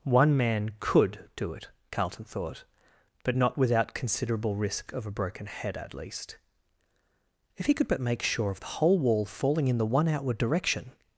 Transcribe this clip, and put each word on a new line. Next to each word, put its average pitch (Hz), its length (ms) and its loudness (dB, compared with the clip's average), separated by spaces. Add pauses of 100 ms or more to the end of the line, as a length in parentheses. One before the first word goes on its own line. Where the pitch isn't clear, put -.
One 143 320 6
man 110 440 2
could - 560 2
do 85 180 -4
it, - 160 -14 (220)
Carlton 95 340 -4
thought, - 380 -6 (600)
but 127 140 0
not 127 240 2
without 117 360 2
considerable 110 600 -2
risk - 380 -4
of 107 140 -6
a 104 40 -6
broken 101 360 -6
head 95 300 -8
at - 160 -10
least. - 440 -12 (1200)
If - 100 -4
he 294 100 2
could - 140 0
but - 120 0
make 120 200 -2
sure 104 300 -2
of 95 100 -8
the - 60 -14
whole 180 340 2
wall 113 260 4
falling 143 440 0
in 123 100 2
the 110 80 2
one 139 220 2
outward 139 300 -2
direction! 127 540 -2 (260)